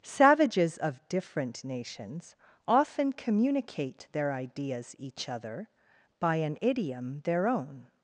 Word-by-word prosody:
Savages 270 - +6
of 150 -5 -5
different 155 -9 -4
nations 130 +6 -10 0.3
often 275 +3 +4
communicate 240 - -1
their 145 -2 -1
ideas 130 -1 -7
each 135 +1 -9
other 120 - -8 0.5
by 165 -2 +2
an 150 -1 -2
idiom 145 - -2
their 175 +5 +2
own. 135 - -3
155 Hz, 110 wpm, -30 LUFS, -, 0.5 s, Savages